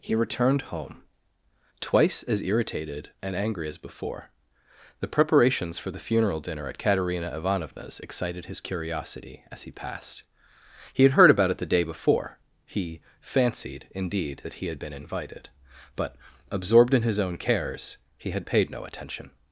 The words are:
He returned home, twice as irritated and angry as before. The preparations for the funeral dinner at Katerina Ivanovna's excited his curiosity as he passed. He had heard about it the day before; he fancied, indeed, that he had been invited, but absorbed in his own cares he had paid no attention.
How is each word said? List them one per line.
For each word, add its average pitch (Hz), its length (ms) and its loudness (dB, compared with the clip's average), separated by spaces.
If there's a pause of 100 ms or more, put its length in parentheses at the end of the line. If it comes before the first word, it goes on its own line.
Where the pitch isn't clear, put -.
He 110 120 0
returned 127 480 2
home, - 400 -10 (760)
twice 143 420 2
as 107 180 0
irritated 78 680 -2 (120)
and 95 140 -4
angry 92 320 -2
as 76 100 -6
before. - 520 -10 (720)
The - 80 -4
preparations 123 680 4
for - 140 -6
the 82 80 -10
funeral 110 400 2
dinner 76 300 -6
at 62 100 -10
Katerina 90 580 0
Ivanovna's 85 640 -4
excited 87 460 -4
his 95 160 -6
curiosity 80 920 -6
as - 120 -10
he - 80 -10
passed. - 520 -10 (680)
He 131 100 6
had 135 100 8
heard 170 180 10
about 98 200 4
it 90 60 0
the 87 160 -2
day 87 100 4
before; 80 560 0 (260)
he 85 360 -4 (180)
fancied, - 720 -2
indeed, 90 520 -4
that - 180 -8
he 92 60 -4
had 80 100 -6
been 76 160 -8
invited, 76 560 -10 (460)
but - 200 -2 (360)
absorbed 113 420 6
in 123 80 4
his 110 160 0
own 90 180 0
cares 80 640 -2 (220)
he 98 100 -6
had 90 160 -4
paid 104 240 2
no - 140 -10
attention. - 480 -12 (200)